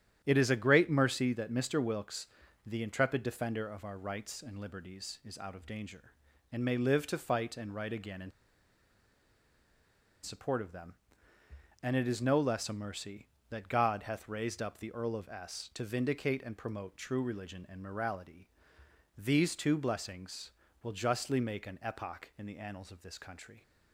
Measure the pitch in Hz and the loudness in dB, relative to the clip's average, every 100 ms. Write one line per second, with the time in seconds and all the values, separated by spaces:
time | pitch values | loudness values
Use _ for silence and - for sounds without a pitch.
0 | _ _ - 139 123 120 123 147 170 139 | _ _ 4 6 6 6 8 8 8 6
1 | 127 - 127 117 110 120 127 156 117 107 | 6 4 2 2 0 -2 0 0 2 -2
2 | - - - - - _ 110 113 110 - | -4 -10 -12 -18 -20 _ -6 -4 -4 2
3 | 131 135 117 - 117 110 107 101 104 98 | 4 4 -2 -2 -2 0 -2 -6 -8 -6
4 | 98 101 104 - 139 101 101 95 90 95 | -4 -4 -6 -10 -10 -8 -8 -10 -12 -12
5 | - - 104 - 98 92 85 107 101 92 | -12 -12 -14 -10 -10 -10 -8 -8 -8 -12
6 | - _ _ _ _ 120 123 123 123 143 | -20 _ _ _ _ 0 2 4 6 4
7 | 147 160 - 117 117 - 107 101 107 110 | 4 -4 2 0 0 -6 -8 -6 -4 -4
8 | 101 92 92 - _ _ _ _ _ _ | -6 -8 -10 -14 _ _ _ _ _ _
9 | _ _ _ _ _ _ _ _ _ _ | _ _ _ _ _ _ _ _ _ _
10 | _ _ - - - 127 98 87 85 - | _ _ -12 -6 -2 0 -2 -10 -14 -18
11 | _ _ _ _ _ - - _ 123 127 | _ _ _ _ _ -20 -20 _ 0 2
12 | 123 113 123 147 139 113 - 104 104 98 | 2 2 4 6 4 2 -2 -6 -6 -8
13 | 104 101 - _ _ 110 95 123 117 104 | -10 -14 -18 _ _ -10 2 4 6 4
14 | 110 107 - 107 113 - 107 - 110 117 | -4 -8 -4 -4 -4 -4 -6 -6 -10 -4
15 | 117 110 98 104 90 - - - 113 123 | -4 -4 -6 -12 -10 -10 -10 -8 -2 0
16 | 127 143 143 135 120 107 120 104 95 - | 2 0 0 -2 -4 -8 -6 -6 -8 -12
17 | - 131 127 104 90 92 87 92 98 101 | -2 0 0 -4 -6 -12 -12 -10 -8 -2
18 | 113 95 82 82 - _ _ - - - | -2 -2 -8 -20 -20 _ _ -20 -20 -20
19 | _ - 104 147 170 - 147 151 135 107 | _ -6 4 6 4 2 2 4 2 0
20 | - 90 95 - - _ _ _ 120 101 | -4 -10 -12 -12 -14 _ _ _ -8 0
21 | 117 120 - 135 117 104 - 95 113 - | 2 2 2 2 2 -2 -6 -6 -8 -6
22 | 95 85 - - 104 101 104 95 95 90 | -8 -8 -16 -12 -10 -8 -8 -8 -12 -14
23 | 92 - - 85 - 107 _ _ _ | -14 -14 -14 -16 -16 -20 _ _ _